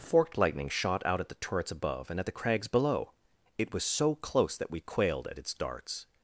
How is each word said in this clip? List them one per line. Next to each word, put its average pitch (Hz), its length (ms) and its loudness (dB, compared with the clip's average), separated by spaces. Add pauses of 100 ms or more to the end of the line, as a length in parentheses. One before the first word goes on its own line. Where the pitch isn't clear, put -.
Forked - 340 4
lightning 76 320 2
shot 92 380 0
out 92 160 2
at - 80 -6
the - 80 -14
turrets - 320 -2
above 69 400 -4
and 87 100 -2
at 92 60 -2
the - 80 -2
crags 110 360 0
below. 127 440 2 (460)
It 110 160 -2
was 92 100 -2
so 151 300 2
close - 420 2
that - 140 -6
we - 100 -4
quailed 76 480 0
at - 100 -8
its - 140 -10
darts. - 540 -8 (180)